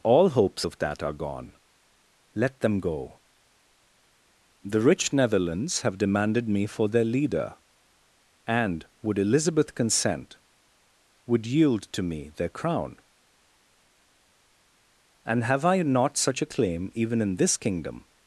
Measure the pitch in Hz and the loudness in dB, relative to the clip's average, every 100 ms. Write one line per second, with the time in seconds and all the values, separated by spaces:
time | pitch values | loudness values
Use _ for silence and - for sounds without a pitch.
0 | 110 131 190 127 95 - 87 - 78 76 | 6 6 6 4 2 2 -8 -4 -6 -4
1 | 76 76 76 65 62 - _ _ _ _ | -6 -6 -8 -8 -14 -20 _ _ _ _
2 | _ _ _ 104 131 - 113 101 87 76 | _ _ _ -2 -2 0 0 0 -2 -4
3 | 64 - _ _ _ _ _ _ _ _ | -8 -16 _ _ _ _ _ _ _ _
4 | _ _ _ _ _ _ 98 107 123 190 | _ _ _ _ _ _ -2 2 4 4
5 | - 139 123 104 87 82 151 - 123 95 | 2 2 2 2 0 -2 -4 -4 -4 -2
6 | 101 101 107 110 113 101 104 - 107 117 | 0 2 2 0 0 -2 -2 -2 0 2
7 | 113 127 147 85 57 - _ _ _ _ | 0 -2 -2 -2 -4 -10 _ _ _ _
8 | _ _ _ _ - 117 110 82 - _ | _ _ _ _ -4 -2 -2 -4 -10 _
9 | 107 101 101 139 160 156 147 - 113 - | -4 0 2 2 2 0 -2 -2 -2 0
10 | 110 73 - - _ _ _ _ _ _ | -2 -4 -10 -20 _ _ _ _ _ _
11 | _ _ - 117 113 143 156 110 - - | _ _ -2 -2 0 2 4 2 -4 -6
12 | 90 80 71 - 85 - 160 143 67 - | -4 -6 -10 -6 -6 -4 -4 -2 -4 -10
13 | _ _ _ _ _ _ _ _ _ _ | _ _ _ _ _ _ _ _ _ _
14 | _ _ _ _ _ _ _ _ _ _ | _ _ _ _ _ _ _ _ _ _
15 | _ _ - 120 117 139 170 190 156 131 | _ _ -2 -2 0 2 2 2 2 2
16 | 139 - - 131 151 - 101 82 95 117 | 2 0 -2 -2 -4 0 0 0 -6 -4
17 | 113 117 104 92 185 - 117 90 71 60 | 0 0 0 0 0 0 -2 -4 -6 -12
18 | - _ | -20 _